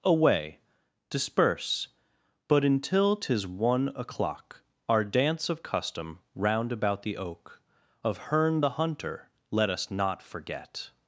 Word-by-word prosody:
Away; 160 - +4 0.5
disperse: - - +1 0.6
But 145 -1 +5
until 185 +9 +4
'tis 125 - -1
one 120 +9 +1
o'clock, - - -6 0.3
Our 110 -1 +5
dance 145 +11 +1
of 165 -1 -3
custom, 80 0 -4 0.2
round 110 +4 +1
about 100 -4 -1
the 105 -2 -4
oak 85 -3 -10 0.4
Of - - -1
Herne 155 +1 +2
the 145 -2 +3
Hunter, 160 0 -4 0.2
let 110 -1 +3
us 90 - -2
not 95 -2 -1
forget! - - -9
120 Hz, 125 wpm, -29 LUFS, 100-155 Hz, 0.6 s, But